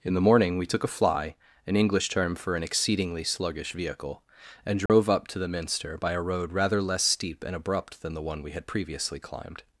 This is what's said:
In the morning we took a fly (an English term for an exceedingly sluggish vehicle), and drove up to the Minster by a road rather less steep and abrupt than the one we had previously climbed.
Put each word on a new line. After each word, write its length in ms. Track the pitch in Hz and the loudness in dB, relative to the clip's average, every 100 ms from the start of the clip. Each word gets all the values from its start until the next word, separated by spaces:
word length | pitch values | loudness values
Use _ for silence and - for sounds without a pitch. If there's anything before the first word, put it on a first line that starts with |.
In 120 | 90 | 0
the 60 | 92 | 4
morning 360 | 98 117 92 90 | 8 8 6 0
we 80 | |
took 180 | 85 113 | 0 0
a 100 | - | -2
fly 420 | - 95 73 78 - _ _ - | 2 2 2 -4 -12 _ _ 0
(an 80 | |
English 340 | 101 107 98 - | 2 4 2 0
term 240 | - 87 | 0 0
for 220 | 87 - | -2 -4
an 80 | 85 | -4
exceedingly 600 | 82 - - 98 92 85 | -2 -2 0 0 -2 -4
sluggish 500 | 82 - 90 76 - | -4 -2 -4 -4 -8
vehicle), 500 | 87 85 - 71 - _ _ - - | -6 -6 -6 -10 -10 _ _ -20 -12
and 140 | - 101 | -4 -2
drove 280 | 95 110 104 | 6 6 6
up 200 | 95 - | 2 0
to 100 | 95 | -6
the 100 | 90 | -4
Minster 480 | 87 82 - 82 | -4 -4 -6 -6
by 180 | 80 87 | -4 -2
a 80 | 87 | -2
road 320 | 87 90 85 | -2 -2 -2
rather 280 | 92 98 104 | 0 2 2
less 220 | 95 92 | 0 0
steep 400 | - - 87 78 | 0 0 -4 -8
and 120 | - | -8
abrupt 460 | 90 82 95 - - | -6 -2 -2 -4 -12
than 140 | 82 | -8
the 60 | 78 | -6
one 200 | 78 78 | -6 -6
we 100 | 73 | -8
had 140 | 80 | -10
previously 540 | - 107 80 76 - - | -6 -6 -6 -6 -6 -6
climbed. 420 | - 64 - - _ _ | -10 -12 -12 -16 _ _